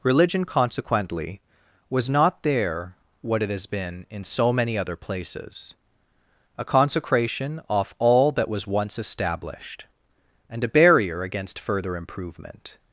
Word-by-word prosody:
Religion, 170 +8 +3
consequently, 100 - -1 0.5
was 130 -1 +2
not 145 +6 +2
there 90 - -2 0.3
what 110 -2 -2
it 105 - -3
has 100 -1 -3
been 90 -4 -8
in 105 -2 -11
so 120 +5 +3
many 120 -2 -1
other 90 -3 -4
places 90 0 -9 0.8
a - - -7
consecration 135 0 +2
off 100 0 -1
all 125 +5 +5
that - - -2
was 105 -1 -5
once 105 +2 -1
established, 95 -5 -3 0.6
and 115 +1 -9
a - - +1
barrier 110 - +5
against 95 0 -4
further 95 -3 -4
improvement. 85 0 -13
105 Hz, 130 wpm, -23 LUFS, 95-130 Hz, 0.8 s, all